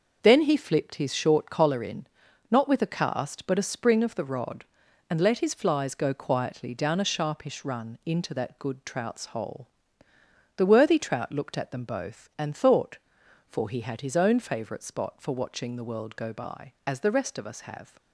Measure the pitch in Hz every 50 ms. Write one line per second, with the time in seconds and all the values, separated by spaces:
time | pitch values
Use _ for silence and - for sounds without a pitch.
0 | _ _ _ _ - 208 247 302 320 269 311 - - - 160 151 - - - -
1 | 147 131 - - - 160 156 147 - - - - 160 151 135 120 110 95 - -
2 | - _ _ _ _ _ _ _ _ _ 226 269 277 277 285 262 208 - - -
3 | 151 127 - - 135 - - - - - 185 196 190 - - _ - 240 226 220
4 | 233 226 - - 151 135 131 127 117 - - - - _ _ _ _ _ _ _
5 | _ _ 175 160 175 208 240 - 349 302 - - - 185 151 139 139 135 - -
6 | 151 139 135 - - - 135 127 127 - - - - 123 120 - 147 147 165 190
7 | 202 - - - 160 156 151 - - 147 - - - 143 127 117 113 113 117 -
8 | _ 165 165 170 170 - 151 127 123 - - _ - 139 131 135 _ - - 131
9 | 117 117 - - - - - 117 104 - - - 127 _ _ _ _ _ _ _
10 | _ _ _ _ _ _ _ _ _ _ _ - 190 185 214 233 294 311 339 302
11 | - - 147 127 - - - 143 139 - - - 143 _ - 123 123 113 120 95
12 | 87 90 - - - _ _ - 151 147 147 - - 262 240 156 - - - -
13 | _ _ _ _ _ _ - _ _ _ - - 110 101 131 123 107 131 113 -
14 | 139 135 - 170 180 208 233 247 - - 131 110 110 - 107 - - - _ -
15 | 101 - _ _ - - 131 123 127 - - - 131 120 120 123 117 117 117 110
16 | 110 113 - - 117 113 110 - 110 - - - - - _ _ _ 139 135 123
17 | - 208 214 269 262 - _ - 101 107 113 - - - 107 - - - _ -
18 | _ _